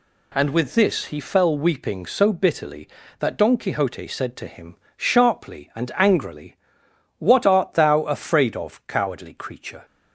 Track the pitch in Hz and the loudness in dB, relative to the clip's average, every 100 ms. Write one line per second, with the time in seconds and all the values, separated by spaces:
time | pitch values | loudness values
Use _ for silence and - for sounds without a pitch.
0 | _ _ _ 135 143 156 143 226 196 - | _ _ _ -2 2 2 2 2 2 0
1 | - 147 - 190 175 147 160 151 - 95 | -6 -8 0 2 2 2 0 0 -4 -6
2 | 87 - 214 170 180 - 73 76 - - | -8 2 2 4 0 0 -10 -12 -16 -20
3 | - _ 147 131 214 247 196 123 135 - | -20 _ -6 2 2 2 -2 -2 -2 -2
4 | 90 - 127 - - - 82 - _ _ | -10 -6 -6 -6 -12 -12 -16 -18 _ _
5 | - 240 247 190 - 78 73 113 123 - | 0 4 2 0 -10 -14 -14 -8 -6 0
6 | 202 180 92 76 80 _ _ _ _ _ | 4 4 0 -12 -16 _ _ _ _ _
7 | _ _ 160 247 202 190 185 - 151 151 | _ _ 2 4 6 2 2 2 4 2
8 | 147 139 - 156 123 92 80 - - 127 | 0 -6 0 2 2 -2 -10 -12 -6 -2
9 | 98 90 82 76 - 82 - - - _ | -2 -6 -14 -14 -14 -14 -16 -18 -20 _
10 | _ | _